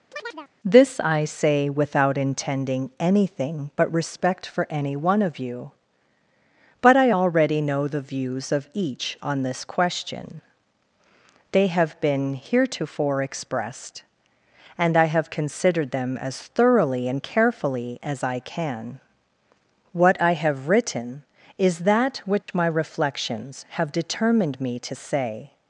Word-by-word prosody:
This 255 +6 +7
I 155 -1 +1
say 150 -2 +1
without 140 -1 +1
intending 135 -1 -2
anything 165 -6 0
but 165 +2 +1
respect 180 +2 -2
for 175 - -3
any 140 -3 -3
one 180 +8 +2
of 175 -10 -2
you. 125 +2 -9 1.1
But 250 +1 +9
I 265 -2 +6
already 165 -7 +3
know 140 0 -1
the 145 0 -4
views 130 -1 -6
of 145 -1 -1
each 170 -12 -4
on 145 -1 -2
this 130 -1 -5
question. 180 -1 -3 1.1
They 195 0 +5
have 165 -2 0
been 135 -3 0
heretofore 150 - -1
expressed, 135 - -7 0.7
and 170 -1 +2
I 160 - +8
have 160 0 0
considered 155 -1 -1
them 130 -1 -4
as 130 -1 -7
thoroughly 165 - +2
and 135 +2 -4
carefully 140 - 0
as 145 -3 -6
I 125 -1 -2
can. 125 -4 -7 0.9
What 180 +1 +5
I 170 0 +4
have 150 -2 -2
written 145 - 0 0.3
is 185 -3 +2
that 225 +9 +2
which 205 0 -2
my 170 -1 +2
reflections 140 -6 -3
have 165 -4 -3
determined 170 - 0
me 125 -2 -4
to 135 - -8
say. 130 -1 -5
150 Hz, 130 wpm, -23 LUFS, 135-180 Hz, 1.1 s, But